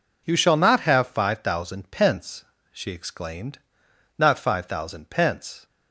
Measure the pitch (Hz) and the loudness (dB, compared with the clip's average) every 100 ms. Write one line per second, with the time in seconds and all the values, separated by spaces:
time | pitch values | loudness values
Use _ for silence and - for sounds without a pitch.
0 | _ _ - 165 180 156 190 254 - 131 | _ _ -2 2 4 4 4 4 4 2
1 | 123 - 101 110 107 87 85 98 - - | 2 -2 -2 -2 -4 -4 -6 -10 -12 0
2 | 196 92 - - _ _ _ - - 87 | 0 0 -8 -18 _ _ _ -12 -10 -10
3 | - - 82 82 120 - _ _ _ _ | -12 -10 -10 -8 -10 -12 _ _ _ _
4 | _ - 151 127 131 92 - 85 80 82 | _ 2 2 2 0 -2 -4 -8 -6 -12
5 | 78 - 165 76 - - _ _ _ | -8 0 0 -2 -12 -18 _ _ _